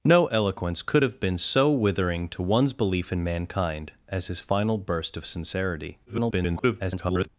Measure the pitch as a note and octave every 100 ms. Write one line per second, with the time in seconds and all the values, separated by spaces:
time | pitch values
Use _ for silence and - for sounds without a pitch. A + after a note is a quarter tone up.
0 | D3+ F3 F3 A2 G2+ F#2 F2+ E2+ - D3+
1 | C3 - F#2+ F2+ - C3+ C#3+ C#3 G#2 F#2
2 | F2+ E2+ F2 - F2+ A2 C#3 - G2+ F#2
3 | F2 F2+ E2+ E2+ F2 G2 F2 D#2 D2+ _
4 | - F#2+ - F2 - G2+ G#2+ A2 F#2 E2+
5 | - E2+ - E2+ D#2+ F#2+ F#2+ E2 D#2+ -
6 | _ G2+ A#3 F#2+ F2 E2+ B2 G2+ F#2+ F#2
7 | F2+ F2+ F2+